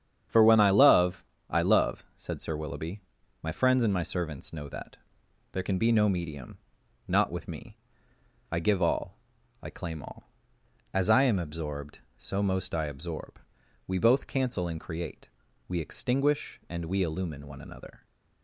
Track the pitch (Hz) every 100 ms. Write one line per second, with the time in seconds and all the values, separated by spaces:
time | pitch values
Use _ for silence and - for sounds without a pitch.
0 | _ _ _ 113 110 110 104 98 143 98
1 | 90 - _ _ _ 85 87 104 58 -
2 | - _ - 78 - 76 76 73 80 101
3 | _ _ _ _ 80 - 127 127 113 95
4 | 85 90 80 71 - 80 73 67 - -
5 | _ _ _ _ _ 95 92 92 113 113
6 | 107 90 80 71 62 92 _ _ _ _
7 | - 95 104 87 - 80 - - _ _
8 | _ _ _ _ _ 85 85 98 85 58
9 | 92 - _ _ _ _ 80 - 85 80
10 | - - _ _ _ _ _ _ _ 95
11 | 95 113 139 98 80 78 76 71 73 -
12 | _ _ - 98 101 95 90 82 78 69
13 | 85 78 - - - _ _ _ - 92
14 | 113 135 - 135 127 - 87 80 - 82
15 | 85 - - _ _ _ - 90 76 -
16 | - 131 139 147 - - _ 85 82 98
17 | 85 80 90 69 71 69 - 64 - -
18 | _ _ _ _